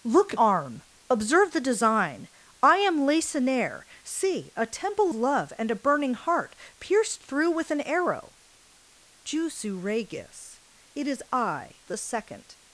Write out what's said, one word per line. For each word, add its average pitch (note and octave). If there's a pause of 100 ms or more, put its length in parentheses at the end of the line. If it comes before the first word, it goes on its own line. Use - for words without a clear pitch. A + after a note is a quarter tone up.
Look C4
at A#3+
arm! F3 (280)
Observe C4
the D#4+
design! A3 (340)
I D#4
am E4+
Lacenaire! C4 (180)
See, D#4+
a A3+
temple F#4+
love A3+
and A3+
a A3+
burning C#4
heart D4+ (240)
pierced -
through D#4
with D#4+
an D4+
arrow! D4+ (920)
Jussu C#4+
regis. G3+ (360)
It C#4+
is C#4 (100)
I, F#3
The -
Second. - (160)